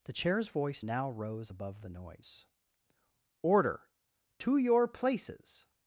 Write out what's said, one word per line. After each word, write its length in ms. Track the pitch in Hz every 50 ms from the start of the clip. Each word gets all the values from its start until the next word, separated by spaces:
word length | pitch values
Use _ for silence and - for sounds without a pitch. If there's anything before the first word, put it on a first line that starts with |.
| _
The 80 | - -
Chair's 340 | - - 175 185 220 220
voice 400 | - - 151 143 143 139 -
now 280 | 110 110 113 127 139 135
rose 420 | 120 107 107 110 110 110 113 -
above 320 | 101 92 101 98 98 104
the 80 | 101 92
noise: 560 | 87 90 90 87 82 - - - - - - _ _ _ _ _ _ _ _ _ _ _ _ _ _ _ _ _ _ _
"Order! 480 | - 165 196 202 156 104 76 - - _ _ _ _ _ _ _ _ _ _ _
To 180 | - 240 277
your 300 | 285 254 240 233 240 240
places! 800 | 233 - - - 262 269 196 - - - - - - - - - _ _ _ _